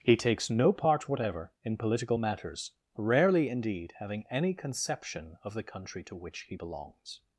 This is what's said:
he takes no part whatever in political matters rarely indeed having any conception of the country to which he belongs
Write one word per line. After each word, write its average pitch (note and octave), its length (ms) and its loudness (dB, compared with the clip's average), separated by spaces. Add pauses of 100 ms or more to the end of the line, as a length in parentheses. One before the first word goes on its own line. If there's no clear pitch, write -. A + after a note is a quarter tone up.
he A#2+ 120 10
takes A2+ 340 2
no B2 240 6
part D#3 340 2
whatever G#2 440 -2 (120)
in A2 140 -2
political A#2 400 2
matters G2+ 580 -4 (220)
rarely C#3+ 540 4
indeed A2 500 -4
having G#2 320 -6
any E3 220 0
conception B2 920 -6
of G#2 100 -8
the G#2+ 100 -4
country F#2+ 400 -10
to - 120 -10
which F2 340 -10
he F#2+ 60 -6
belongs D#2+ 680 -12 (180)